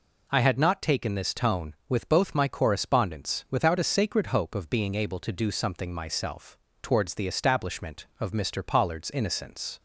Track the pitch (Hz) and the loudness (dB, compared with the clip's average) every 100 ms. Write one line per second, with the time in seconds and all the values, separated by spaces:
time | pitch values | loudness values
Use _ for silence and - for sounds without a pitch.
0 | _ _ _ 135 127 123 160 170 - 139 | _ _ _ 4 4 4 2 2 0 0
1 | 110 101 92 - 117 92 80 - _ 123 | 0 -2 -2 0 0 0 -4 -12 _ -2
2 | - 165 196 151 139 - 120 101 - 131 | 4 2 4 0 0 2 2 2 2 2
3 | 98 78 - - - 131 160 175 160 - | 2 -4 -8 -8 -4 0 2 2 0 0
4 | 208 226 170 117 85 104 82 117 101 101 | 2 0 2 0 0 -4 -2 0 0 0
5 | 104 90 - 92 110 - 107 87 90 87 | -2 -4 -6 -2 -2 0 -4 -2 -6 -4
6 | 82 - 82 - - - _ _ - 117 | -4 -4 -4 -8 -14 -20 _ _ 0 0
7 | 98 - 95 - 135 127 90 - 82 76 | 2 -2 -4 0 2 2 -2 -6 -10 -12
8 | - _ 101 107 95 - - 131 92 80 | -18 _ -4 -2 -2 -4 0 2 2 -4
9 | - 143 101 - 69 - - - | -6 -4 -4 -4 -8 -12 -12 -12